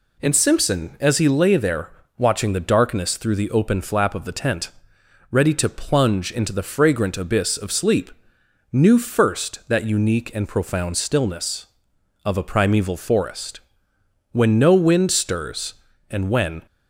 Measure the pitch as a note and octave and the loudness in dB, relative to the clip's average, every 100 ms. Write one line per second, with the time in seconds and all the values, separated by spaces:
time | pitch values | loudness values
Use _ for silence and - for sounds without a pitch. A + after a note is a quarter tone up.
0 | _ _ D3 - C#4+ D#4+ - F2+ E2 - | _ _ -2 2 2 2 0 -2 -6 -2
1 | D3 C#3+ D3+ C3+ F#3 F#3 G2 D#2+ D#2+ - | 0 2 2 4 2 2 0 -4 -8 -18
2 | _ - A#2+ G#2+ G#2+ F#2+ E2 A2 A#2+ G2+ | _ -2 0 2 -2 -2 2 2 2 -2
3 | F2 - A2+ G2+ G#2 A2+ G#2+ G2 - G#2 | -4 -4 -2 -2 0 -2 0 -4 -2 -2
4 | G2+ G2 F#2 - C#3 F2 - - _ _ | -2 -2 -8 -6 -4 -4 -8 -16 _ _
5 | _ _ _ B2 D3 D3 A#2 - - D3 | _ _ _ 2 2 2 -2 -4 0 2
6 | B2+ G2 F2+ A#2+ G#2 G2 - - D#3 B2+ | 2 0 -2 -4 -4 -4 -6 2 2 2
7 | G2 F#2 F2 A2 F2 - G2+ - G3 D#3+ | -2 -4 -2 -2 -2 -6 -6 -4 0 -2
8 | - - _ _ _ _ _ B2 F3+ A#3+ | -4 -20 _ _ _ _ _ 4 6 6
9 | - - C#3 - - - - A2+ A2 G#2 | 2 0 0 0 -10 -12 -2 -2 0 0
10 | G#2+ A#2 A#2 G#2+ G2+ G#2+ F2+ F#2 F2 E2+ | 2 0 -2 -8 -4 -4 -2 -4 -4 -6
11 | - D3 A#2 E2 - - - _ _ _ | -2 0 0 -4 -8 -10 -14 _ _ _
12 | _ _ G#2+ F#2+ - A2 G2 G#2+ F#2+ F2 | _ _ -4 -4 -2 0 2 2 0 -6
13 | - A2+ D2 - - - _ _ _ _ | 0 0 0 -10 -14 -16 _ _ _ _
14 | _ _ _ A#2+ A2+ A2 D3 F#3+ E3 F3 | _ _ _ 0 4 4 6 4 4 2
15 | F#3 - - F2+ C#2 - - - _ _ | 2 -2 -4 -6 -8 -10 -12 -14 _ _
16 | _ G2+ F#2+ B2 F2 D#2+ _ _ | _ -4 0 0 -2 -6 _ _